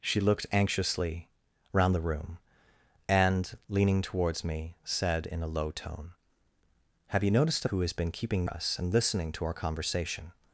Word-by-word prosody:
She 105 - +1
looked 105 0 +2
anxiously 90 -4 +1 0.4
round 95 -1 +4
the 85 - 0
room, 85 +2 -5 0.7
and, 95 -1 +4
leaning 100 -1 +3
towards 90 -4 -1
me, 80 0 -6
said 80 -4 0
in 85 -2 -5
a - - -4
low 75 -1 -3
tone: 80 +3 -10 0.9
"Have 100 - 0
you 100 - +3
noticed 150 +9 +4
a - - +2
who 95 - 0
has 85 - -1
been 85 -1 -2
keeping 100 -6 -2
us 85 -1 -2
and 90 0 -3
listening 105 -8 +3
to 85 - -4
our 80 - -2
conversation?" 80 +1 -3
90 Hz, 165 wpm, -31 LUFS, 80-100 Hz, 0.9 s, round